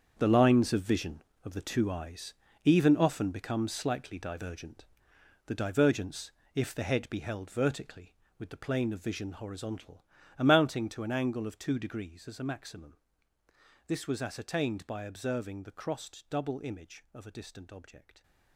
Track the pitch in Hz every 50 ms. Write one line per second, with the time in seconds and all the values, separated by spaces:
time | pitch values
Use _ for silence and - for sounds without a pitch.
0 | _ _ _ - 117 107 113 120 127 127 123 123 113 - 120 101 92 98 110 95
1 | - 87 76 78 _ _ _ _ _ - 90 98 - - - 127 107 98 92 85
2 | 80 82 87 - - - - _ _ _ _ _ _ 143 165 180 143 151 147 -
3 | 165 - - - 110 95 90 98 - - 117 113 113 110 - - - 139 123 131
4 | - - 101 87 - 90 85 85 92 90 85 - - 80 - - - _ _ _
5 | _ _ _ _ - - _ _ _ - 113 - 107 98 95 143 147 143 135 -
6 | 92 92 - - - - _ _ _ _ _ 139 127 - - - 107 90 135 117
7 | - - - 101 - 120 110 98 95 - - 120 131 143 131 - - - - 95
8 | 90 _ _ _ _ _ _ _ 113 95 - - - - 131 131 123 113 107 92
9 | - 117 104 - 107 98 92 - 113 101 98 92 - 110 110 104 - - - -
10 | _ _ _ _ - - - - 127 139 156 160 156 135 - 127 113 107 - -
11 | 110 110 123 131 131 127 117 120 110 107 - _ - - 139 120 110 104 - 110
12 | 98 85 82 87 - - 110 - 131 135 131 120 - - - 92 80 76 76 _
13 | _ _ _ _ _ _ _ _ _ _ _ _ _ _ _ _ _ - 165 -
14 | - - 131 110 131 107 - - 110 - - 170 151 123 110 98 - - 110 104
15 | 104 101 95 - - 127 127 123 104 101 98 98 95 101 - - - 160 151 -
16 | - - - - - _ 147 143 139 143 127 139 - 135 104 90 82 _ - -
17 | _ _ - 123 101 - - 117 101 - _ 98 90 - 104 95 90 - - -
18 | _ _ _ - _ _ _ _ _ _ _